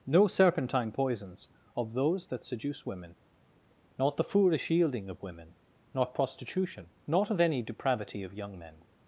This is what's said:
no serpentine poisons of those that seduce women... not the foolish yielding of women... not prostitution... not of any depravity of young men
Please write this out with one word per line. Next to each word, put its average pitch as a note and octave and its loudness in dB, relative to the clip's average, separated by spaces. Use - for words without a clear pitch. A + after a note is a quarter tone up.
no F3 6
serpentine C3+ 2
poisons G#2+ -4
of A2+ -2
those D3+ 0
that - -4
seduce C#3 -6
women... F2+ -8
not C#3 0
the C#3 0
foolish F#3 2
yielding C#3 2
of F2+ -8
women... E2 -10
not C3 0
prostitution... C3+ -4
not F3+ 2
of F#3+ 0
any D#3+ 4
depravity G#2+ -2
of F#2 -8
young G2+ -8
men D#2+ -14